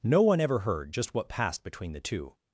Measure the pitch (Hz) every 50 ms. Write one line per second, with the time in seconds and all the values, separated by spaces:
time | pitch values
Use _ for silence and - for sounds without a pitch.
0 | - 113 143 185 220 214 190 165 156 139 135 110 95 110 92 78 71 73 - 120
1 | 113 - - 120 98 _ - - 117 90 - - _ 92 - - 98 85 78 76
2 | - - 113 87 71 65 _ _ _ _